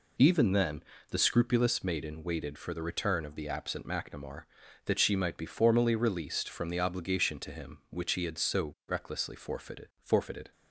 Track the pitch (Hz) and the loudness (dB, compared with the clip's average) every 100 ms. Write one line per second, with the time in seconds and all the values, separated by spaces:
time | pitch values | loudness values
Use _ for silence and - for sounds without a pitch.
0 | _ - 139 175 95 98 82 76 - - | _ 6 6 8 4 4 2 -2 -12 -20
1 | - - - 120 120 120 120 - 92 82 | -6 0 4 4 4 4 2 0 -2 -2
2 | 78 78 82 82 80 76 - 85 82 - | -4 -6 -2 -2 -2 -6 -8 -4 -4 -2
3 | 104 90 76 73 73 73 - - - 87 | 0 0 -2 -6 -6 -6 -6 -8 -4 -6
4 | - 76 69 73 - - - - - 98 | -6 -10 -8 -10 -14 -20 -20 -10 -2 0
5 | - 98 90 - 85 - 113 117 120 113 | 2 2 0 -2 -10 4 6 6 4 2
6 | 117 90 76 - - - 85 87 90 90 | 2 0 -4 -6 -6 -6 -4 0 0 -2
7 | 85 92 - 73 - 76 73 73 _ 87 | -2 0 0 -2 -8 -10 -10 -14 _ -6
8 | 87 - 87 78 - 98 78 - - 90 | -2 -2 -4 -4 -2 0 -2 -8 -4 -4
9 | - - - - - 65 - - - _ | -4 -6 -6 -8 -8 -8 -8 -12 -12 _
10 | - 104 - - - _ _ | 2 2 2 -10 -12 _ _